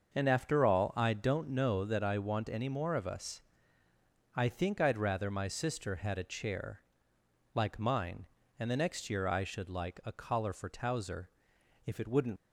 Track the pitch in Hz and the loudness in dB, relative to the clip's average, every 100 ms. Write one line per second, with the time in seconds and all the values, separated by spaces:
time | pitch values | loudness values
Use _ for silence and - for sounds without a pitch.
0 | _ 139 139 127 - 147 123 92 101 117 | _ 2 4 4 4 6 8 6 4 2
1 | 113 107 139 151 151 131 135 95 104 107 | 2 2 2 0 0 0 2 2 2 0
2 | 101 101 101 107 107 110 135 135 160 151 | 2 0 0 -2 -2 -4 -4 -2 -2 -2
3 | 95 95 - - _ _ _ _ _ _ | -2 -6 -8 -12 _ _ _ _ _ _
4 | _ _ _ - 120 - 185 208 151 107 | _ _ _ 0 0 2 -2 4 2 4
5 | 104 95 101 101 98 - 160 - - 90 | 2 2 0 -2 -2 -2 -4 -4 -6 -4
6 | 104 92 90 - 113 92 - 104 _ _ | -2 -4 -6 -6 -4 -4 -6 -12 _ _
7 | _ _ _ _ _ 117 107 - 110 131 | _ _ _ _ _ -2 -2 0 0 0
8 | 87 95 92 _ _ - 117 127 175 - | -2 -8 -14 _ _ -8 -2 0 0 -2
9 | - 98 95 92 95 - 92 90 87 - | -4 0 2 0 -2 -6 -6 -4 -4 -6
10 | 117 - - 117 107 92 95 - 123 123 | -12 -12 -2 -2 -2 -4 -10 -6 -4 -4
11 | 98 87 90 _ _ _ _ _ - - | -4 -8 -10 _ _ _ _ _ -10 -6
12 | 107 131 120 98 _ | 2 2 2 -8 _